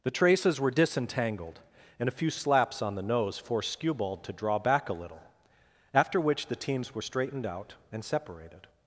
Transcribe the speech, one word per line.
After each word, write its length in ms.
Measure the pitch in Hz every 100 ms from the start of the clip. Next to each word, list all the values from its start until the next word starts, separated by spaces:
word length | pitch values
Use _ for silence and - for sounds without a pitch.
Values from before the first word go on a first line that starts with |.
The 80 | 127
traces 480 | - 180 185 185 139
were 120 | 135
disentangled, 880 | 127 160 - 120 131 117 104 82 - - _ - -
and 80 | 120
a 60 |
few 160 | - 160
slaps 520 | - 147 135 - -
on 140 | 107 98
the 60 |
nose 360 | 98 120 101 -
forced 340 | - 117 -
skewbald 520 | - 160 139 98 95
to 80 | -
draw 260 | 95 107 107
back 300 | 123 143 -
a 60 |
little; 280 | 87 85 80 - _ _ _ _ _ _
after 260 | 135 156 190
which 280 | 151 143 -
the 80 | 120
teams 400 | - 135 120 113
were 60 |
straightened 460 | - 131 131 139 110
out 300 | 90 104 - _
and 140 | 110 -
separated. 640 | 151 - 82 82 85 - _